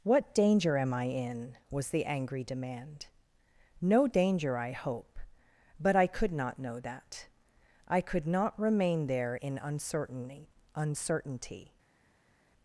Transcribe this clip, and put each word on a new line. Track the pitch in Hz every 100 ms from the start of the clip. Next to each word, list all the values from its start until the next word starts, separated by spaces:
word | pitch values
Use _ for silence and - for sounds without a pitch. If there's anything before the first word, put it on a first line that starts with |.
"What | 196 269 -
danger | - 208 214 165 139
am | 131
I | 123
in?" | 127 131 123 120 120 123 _
was | 143 135
the | 160
angry | - 143 131 135
demand. | 123 131 127 123 143 147 - _ _ _ _ _ _ -
"No | 180 226 277
danger, | 190 185 185 147
I | 123 120
hope, | 131 143 117 - - - - _ _ _ -
but | 180
I | 190 185
could | - 180
not | 156 123 -
know | 131 120
that. | 120 131 _ - - _ _ _ _ _
I | - 180
could | - 180
not | 151 185 220 -
remain | 220 214 180 165 139
there | 127 120
in | 123 139 135
uncertainty | 147 147 - 156 151 127 127 143 151 _ _
uncertainty. | - 151 147 - 160 147 127 - 92 - _ _ _ _ _ _ _ _ _